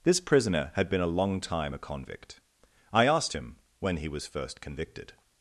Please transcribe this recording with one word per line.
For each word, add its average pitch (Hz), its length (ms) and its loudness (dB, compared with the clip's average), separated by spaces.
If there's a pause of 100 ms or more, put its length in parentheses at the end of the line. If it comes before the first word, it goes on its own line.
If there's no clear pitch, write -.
This 180 160 4
prisoner 90 560 2
had 98 140 2
been 95 120 2
a 87 60 2
long 92 320 2
time 78 360 -4
a 73 60 -10
convict. - 600 -12 (540)
I 113 140 6
asked 151 260 0
him 60 260 -10 (220)
when 92 180 0
he 78 120 -4
was 71 180 -6
first - 340 -8
convicted. - 520 -10 (280)